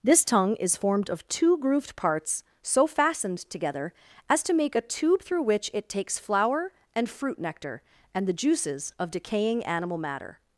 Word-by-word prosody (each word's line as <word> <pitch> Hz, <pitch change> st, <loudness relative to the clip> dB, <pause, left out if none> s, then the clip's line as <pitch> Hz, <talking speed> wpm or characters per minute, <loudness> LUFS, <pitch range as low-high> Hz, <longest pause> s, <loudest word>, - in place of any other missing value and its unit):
This 325 Hz, +5 st, +8 dB
tongue 210 Hz, -4 st, +4 dB
is 185 Hz, -5 st, +2 dB
formed 200 Hz, -1 st, 0 dB
of 175 Hz, -2 st, -7 dB
two 340 Hz, +1 st, +4 dB
grooved 275 Hz, 0 st, 0 dB
parts 155 Hz, -3 st, -1 dB, 0.2 s
so 270 Hz, +3 st, +5 dB
fastened 300 Hz, -, +1 dB
together 160 Hz, -3 st, -6 dB, 0.4 s
as 290 Hz, +3 st, +5 dB
to 365 Hz, -, 0 dB
make 300 Hz, -4 st, +2 dB
a 230 Hz, -, +2 dB
tube 320 Hz, +11 st, +1 dB
through 360 Hz, -3 st, -2 dB
which 210 Hz, -6 st, +1 dB
it 210 Hz, 0 st, -5 dB
takes 195 Hz, -2 st, -2 dB
flower 245 Hz, -, +1 dB, 0.2 s
and 230 Hz, 0 st, 0 dB
fruit 270 Hz, +3 st, -5 dB
nectar -, -, -8 dB, 0.3 s
and 190 Hz, +1 st, -1 dB
the 185 Hz, -, +2 dB
juices 170 Hz, -, -1 dB
of 180 Hz, -1 st, -5 dB
decaying 220 Hz, +5 st, -1 dB
animal 170 Hz, +1 st, -2 dB
matter. 140 Hz, -4 st, -8 dB
215 Hz, 175 wpm, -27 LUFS, 180-290 Hz, 0.4 s, This